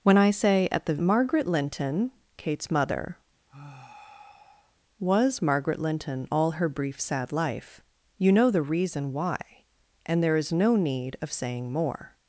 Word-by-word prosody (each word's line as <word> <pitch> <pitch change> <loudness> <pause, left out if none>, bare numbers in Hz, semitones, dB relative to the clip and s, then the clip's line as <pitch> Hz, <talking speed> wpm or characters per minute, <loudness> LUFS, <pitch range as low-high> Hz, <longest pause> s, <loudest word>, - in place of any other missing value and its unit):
When 195 0 +8
I 200 0 +7
say 200 -2 +3
at - - -2
the 160 - +1
Margaret 255 - +3
Linton, 150 - -1 0.3
Kate's 155 0 -5
mother, 150 +4 -1 1.8
was 210 +6 +2
Margaret 145 +2 +1
Linton 155 -5 -4
all 160 +2 +2
her 170 +1 -1
brief 140 -2 -6
sad 130 -3 -3
life, 165 +2 -4 0.4
you 190 -1 +4
know 240 +5 +6
the 175 -5 +2
reason 150 -2 -2
why, 155 +5 -2 0.7
and 165 +1 +1
there 160 -1 +3
is 155 +1 -1
no 210 +8 +4
need 130 -8 -2
of 155 - -7
saying 125 0 -5
more. 155 -3 -4
160 Hz, 145 wpm, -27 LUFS, 145-190 Hz, 1.8 s, When